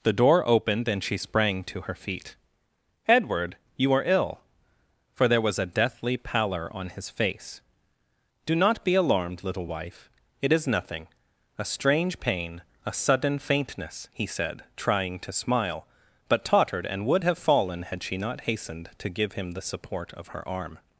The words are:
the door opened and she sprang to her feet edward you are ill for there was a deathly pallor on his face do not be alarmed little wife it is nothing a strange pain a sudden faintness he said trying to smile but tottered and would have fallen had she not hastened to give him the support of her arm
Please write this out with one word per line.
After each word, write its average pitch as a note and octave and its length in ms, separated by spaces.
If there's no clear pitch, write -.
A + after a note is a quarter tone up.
the A2 100
door C3+ 340
opened A2+ 400
and G2+ 160
she G2+ 140
sprang G2+ 480
to - 160
her F2+ 140
feet - 400
edward G#2 500
you C3+ 160
are C3+ 100
ill D#3 380
for B2+ 140
there A#2 140
was G#2+ 180
a F2+ 160
deathly A#2+ 420
pallor F#2+ 560
on F#2+ 160
his - 180
face - 540
do D#3+ 80
not G3 280
be F3+ 120
alarmed F#2+ 480
little F#2 240
wife E2 440
it C#3 120
is D#3+ 140
nothing F2 420
a G#2 80
strange D#3+ 520
pain E2+ 440
a - 80
sudden C#3+ 440
faintness - 760
he G#2+ 100
said - 400
trying F#2+ 440
to - 140
smile G2+ 540
but A#2 180
tottered C3+ 400
and G2 180
would E3+ 180
have E3+ 240
fallen F#2 360
had F2+ 200
she F#2+ 140
not G#2+ 300
hastened E2+ 500
to G2+ 140
give G2+ 220
him F#2 180
the F2+ 120
support - 520
of - 140
her - 200
arm E2+ 300